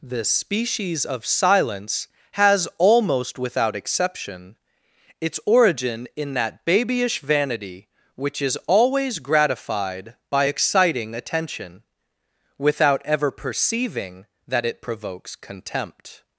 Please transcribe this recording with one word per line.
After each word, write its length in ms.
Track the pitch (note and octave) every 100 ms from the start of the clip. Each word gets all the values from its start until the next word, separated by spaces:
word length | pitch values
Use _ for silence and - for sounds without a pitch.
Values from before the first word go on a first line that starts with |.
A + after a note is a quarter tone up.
This 280 | B2+ B2 G#2+
species 720 | - - G#3 A#3 - F#3+ D#3
of 220 | - B2+ -
silence 800 | - F#3 G3 C3+ G2 G#2 - - _ _
has 360 | - G3+ G3+ E3 _
almost 580 | F#3 A#3 G3+ C3 B2 -
without 380 | B2+ - A2+
exception 800 | G2+ - - F#3 - - F#2 F2+ - _ _ _ _ _ _
its 200 | D#3+ -
origin 640 | - A#3+ A3 C3+ B2+ A2+ A#2+
in 180 | - C#3+
that 320 | C3 A2+ -
babyish 540 | - G3 A#3 B3 B3 -
vanity 680 | C#3 D3 C#3+ A#2 G2+ F2+ _ _ _
which 260 | - C#3 -
is 160 | C3+ B2
always 540 | - G3 B3+ C4+ C4+ F#3
gratified 960 | B2+ D3+ D3+ B2+ - G#2+ F#2+ F#2 G2+ - _
by 140 | C#3
exciting 680 | C#3 - - G3 F3+ C3 A2
attention, 720 | A#2 - E3 E3 - F#2 F#2 _ _ _ _ _ _ _ _
without 440 | C#3+ - D3+ C#3
ever 260 | - D3+ C#3+
perceiving 960 | - C3+ A2+ - A#3 B3 B2+ F#2+ F2+ - _ -
that 180 | B2 A#2
it 160 | -
provokes 540 | - G#2+ G2+ F2+ - -
contempt. 880 | - G2 - C3+ G2+ _ - - _